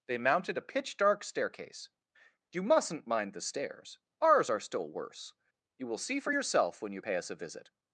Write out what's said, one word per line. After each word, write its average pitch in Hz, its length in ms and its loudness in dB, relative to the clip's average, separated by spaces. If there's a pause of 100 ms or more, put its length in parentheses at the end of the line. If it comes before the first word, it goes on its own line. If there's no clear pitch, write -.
They 123 100 -2
mounted 151 400 2
a 123 40 -2
pitch - 360 -6
dark 202 260 4
staircase. - 640 -6 (600)
"You 180 120 -4
mustn't 220 440 2
mind 107 260 0
the 87 80 -10
stairs; - 580 -8 (200)
ours 302 320 6
are 107 100 2
still 85 300 -4
worse: - 440 -10 (440)
you - 80 -10
will 110 120 -4
see 269 220 -4
for 285 120 -4
yourself 160 520 0
when 104 100 -6
you 95 100 -8
pay 98 160 -2
us 87 160 -4
a 92 40 -6
visit. 78 360 -12 (220)